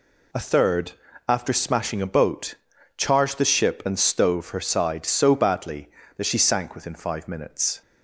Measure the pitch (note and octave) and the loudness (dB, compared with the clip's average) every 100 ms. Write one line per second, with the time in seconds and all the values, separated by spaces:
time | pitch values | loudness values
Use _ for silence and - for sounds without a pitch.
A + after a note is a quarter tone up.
0 | _ _ _ B2+ - D3+ G#2 F2 E2+ - | _ _ _ -8 0 2 4 0 -4 -14
1 | - - - A#2+ - B2+ - A#2+ - G#2 | -20 -8 -2 0 0 -2 0 -2 0 -4
2 | F#2+ D3 G#2+ D2 - - _ _ _ - | 0 4 2 0 -10 -14 _ _ _ -6
3 | - C#3 C3+ - C#3 - G2+ - G2 F#2+ | 2 2 2 0 0 4 2 0 -4 0
4 | - - G2 F2 - F#2+ - G2+ E2+ D#2+ | 0 4 2 2 -4 -8 -2 0 0 -2
5 | - - C#3 C#3 G#2 F2+ - D2 - - | -4 2 4 4 2 0 -4 -12 -12 -20
6 | - - G2+ A2+ - G2+ E2+ - E2+ E2 | -20 -6 -2 0 2 0 -4 -12 -12 -8
7 | F2 D#2+ - E2 D2+ - - - _ _ | -6 -6 -6 -10 -10 -6 -6 -6 _ _